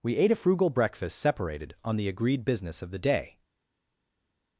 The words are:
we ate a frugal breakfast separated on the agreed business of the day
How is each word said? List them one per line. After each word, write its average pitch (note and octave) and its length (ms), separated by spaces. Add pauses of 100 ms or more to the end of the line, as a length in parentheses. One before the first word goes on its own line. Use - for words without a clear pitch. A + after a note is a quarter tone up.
we A#2 140
ate F#3+ 140
a A3+ 40
frugal F#3 360
breakfast A2 500
separated D#2 640
on A2+ 140
the G#2 100
agreed A2+ 380
business G2 360
of F2+ 100
the G2 80
day B2+ 400 (1200)